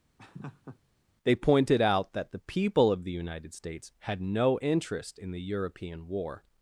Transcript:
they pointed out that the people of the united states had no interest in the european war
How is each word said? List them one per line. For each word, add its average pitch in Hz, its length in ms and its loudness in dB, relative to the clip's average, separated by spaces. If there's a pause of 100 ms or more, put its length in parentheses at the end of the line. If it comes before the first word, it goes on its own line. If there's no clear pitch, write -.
(1200)
they 123 120 6
pointed 135 460 4
out 98 320 2
that - 180 -6
the 98 60 -12
people 180 520 2
of 92 140 0
the 90 80 -6
united 85 420 -8
states - 460 -12
had 98 220 -6
no 110 360 2
interest 139 600 -2
in 92 140 -10
the 90 100 -8
european 90 640 -6
war 87 380 -6 (180)